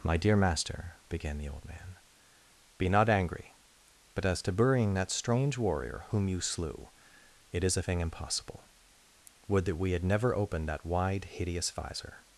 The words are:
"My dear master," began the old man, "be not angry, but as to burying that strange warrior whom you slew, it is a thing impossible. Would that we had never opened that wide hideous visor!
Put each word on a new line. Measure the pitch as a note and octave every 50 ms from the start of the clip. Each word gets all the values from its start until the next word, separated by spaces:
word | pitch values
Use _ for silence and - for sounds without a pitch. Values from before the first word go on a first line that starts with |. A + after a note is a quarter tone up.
| -
"My | E2+ E2
dear | E2 - G#2 G#2+
master," | G2+ G2 F2+ E2 - - - - - - E2+ - - - -
began | E2+ D#2 - D#2 D2
the | D2 D2
old | C#2+ C#2+ C#2 -
man, | - D#2+ - - F#2 F2+ - - - - _ _ - - - _ _ _ _ _ _ _
"be | _ F#2 F2+
not | F#2+ G#2 A2
angry, | A2 G#2+ G2 F#2 E2 - - - - - - _ _ _ _ _ _ _ _ _ _ _
but | - F#2+
as | F#2+ F2 - -
to | -
burying | F2+ G2 A#2 C3 C3+ B2+ A2+ G2+ F#2+
that | F#2+ F#2+ -
strange | - - - - A#2 B2 C3+ C#3+ C3
warrior | B2+ A#2 F#2+ D#2 C#2+ B1+ A#1 A#1 - - -
whom | - G#2 G2
you | F#2+ F#2 F2
slew, | - - - - E2+ D2+ - - - - - - - - - - - - - - _ -
it | - F2+ F2+
is | F#2 -
a | F#2+
thing | F2+ - F2+ F2
impossible. | E2+ E2 - - - - - - - - - - - - _ _ _ _ _ _ _ _ _ _ _ - _ _ - -
Would | G2 G2 F2
that | G2 E2+
we | D#2+ F#2+ F#2+
had | F2+ E2+ F2
never | F#2 G2+ G#2+ A#2 B2 -
opened | G2+ G#2 - - E2 D#2 D#2
that | D2+ C#2+ -
wide | E2 F2 F2+ F2+ F#2+ G2 G2 -
hideous | - - - - F2 E2+ E2+ - -
visor! | - - - - - - - - - - - _ _